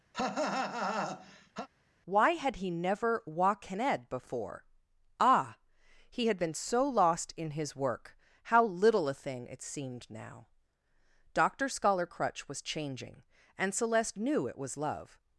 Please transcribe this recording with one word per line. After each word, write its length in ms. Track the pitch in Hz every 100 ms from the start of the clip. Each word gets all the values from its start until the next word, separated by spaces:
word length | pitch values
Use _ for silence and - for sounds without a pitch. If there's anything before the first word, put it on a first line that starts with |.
| _ - 240 196 269 254 233 233 196 214 160 - - - - - 277 _ _ _
Why 280 | - 202 262
had 240 | 339 269 180
he 120 | 185
never 540 | 170 180 208 233 226
wa 300 | - 156 185
kened 560 | 208 - 190 269 156 123
before? 560 | 127 - 127 95 - - _ _ _ _ -
Ah! 380 | 226 233 123 - _ _ _ - -
He 160 | - 226
had 120 | 190
been 140 | 165
so 340 | 156 - 240 285
lost 460 | 233 175 170 -
in 160 | - 160
his 240 | 147 147
work. 400 | 135 135 110 - - _ _
How 180 | - 233
little 460 | 226 175 214 220 143
a 60 |
thing 320 | 135 143 127 123
it 160 | 131
seemed 480 | - - 131 123 -
now! 380 | 110 113 117 120 _ _ _ _ _ _ _ _
Doctor 360 | - 165 - 269
Scholar 380 | - 208 190 175
Crutch 420 | - 135 - -
was 120 | 139
changing, 600 | - 160 147 127 104 90 _ _ _ -
and 160 | 190
Celeste 460 | - 226 226 220 190
knew 320 | 240 285 120
it 80 | -
was 220 | 135 -
love. 420 | 147 92 85 - _